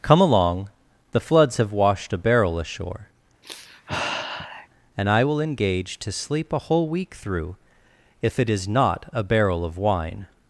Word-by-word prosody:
Come 150 Hz, +2 st, +7 dB
along; 95 Hz, -, +4 dB, 0.4 s
the -, -, +2 dB
floods 155 Hz, -6 st, +4 dB
have 115 Hz, -4 st, +1 dB
washed 100 Hz, -1 st, +1 dB
a 100 Hz, -, -2 dB
barrel 100 Hz, -3 st, +3 dB
ashore, 80 Hz, -, -9 dB, 1.8 s
and 100 Hz, +1 st, -1 dB
I 110 Hz, +4 st, +5 dB
will 150 Hz, +2 st, 0 dB
engage 100 Hz, -, -2 dB
to 105 Hz, -, -7 dB
sleep 150 Hz, -, -4 dB
a -, -, +2 dB
whole 160 Hz, +3 st, +1 dB
week 175 Hz, +3 st, -5 dB
through 90 Hz, -2 st, -7 dB, 0.6 s
if 115 Hz, +3 st, -1 dB
it 120 Hz, -3 st, +1 dB
is 100 Hz, -2 st, -1 dB
not 130 Hz, +4 st, +1 dB
a 115 Hz, -, -2 dB
barrel 95 Hz, -5 st, +1 dB
of 85 Hz, +1 st, -8 dB
wine!" 100 Hz, -1 st, -2 dB
105 Hz, 155 wpm, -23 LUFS, 95-135 Hz, 1.8 s, Come